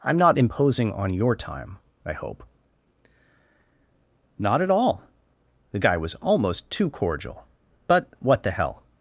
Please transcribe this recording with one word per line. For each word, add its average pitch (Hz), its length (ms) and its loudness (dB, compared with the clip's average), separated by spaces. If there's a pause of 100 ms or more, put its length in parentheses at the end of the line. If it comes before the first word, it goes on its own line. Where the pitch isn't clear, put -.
"I'm 147 140 0
not 175 200 4
imposing 123 560 2
on 98 200 -2
your 110 220 0
time, 71 420 -12 (300)
I 80 60 -6
hope." - 320 -10 (1900)
"Not 107 240 2
at 185 80 0
all!" 220 320 2 (680)
The 104 80 -6
guy 98 180 2
was 82 200 -4
almost 127 520 0
too 180 220 -2
cordial, - 560 -6 (400)
but 180 320 2
what 127 240 2
the 95 80 0
hell? 80 320 -4 (180)